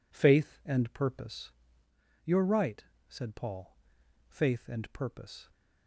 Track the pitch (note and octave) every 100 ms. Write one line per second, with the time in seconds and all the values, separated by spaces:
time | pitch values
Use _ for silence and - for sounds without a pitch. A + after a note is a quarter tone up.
0 | _ - D3 D3 - - - C3 A#2+ -
1 | C3+ - A2 - - _ _ _ _ _
2 | _ _ - F#3 F#3 G#3+ D3 G#2 _ _
3 | _ - A#2 - A#2 F#2+ F2+ _ _ _
4 | _ _ _ - C#3+ A#2+ - A#2 G#2+ -
5 | B2+ - - - - _ _ _